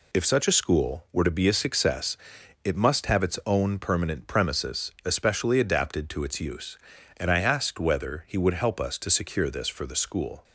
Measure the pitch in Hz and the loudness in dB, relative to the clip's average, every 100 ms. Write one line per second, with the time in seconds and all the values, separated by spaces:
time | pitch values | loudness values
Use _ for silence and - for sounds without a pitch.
0 | _ 90 - 135 - - - 85 64 65 | _ -2 2 2 4 2 4 4 4 -4
1 | _ 90 87 82 95 - - - - 65 | _ 2 2 4 2 2 -2 0 0 0
2 | - - - - - _ 98 90 117 139 | -6 -8 -14 -20 -20 _ -4 2 2 2
3 | - 101 92 - - 101 98 98 - 90 | 2 2 2 -2 0 2 2 0 0 0
4 | 82 76 - 110 85 - 64 - - - | 0 -4 -2 0 0 0 -4 -8 -10 -8
5 | - - 107 101 117 127 107 76 67 - | -4 0 0 0 2 2 2 0 0 -4
6 | 76 - 69 - 76 - - - - - | -6 -6 -6 -4 -6 -8 -14 -16 -20 -20
7 | - - 87 87 104 143 - - 82 71 | -20 -6 0 2 2 0 -4 -2 0 0
8 | 65 76 - 92 90 87 117 - 64 - | -2 -8 -6 0 0 2 -2 -2 -6 -6
9 | - - - - 73 62 60 - 69 69 | -2 -2 -2 -2 -2 -2 -8 -8 -6 -4
10 | - 95 71 - _ | -4 -4 -4 -8 _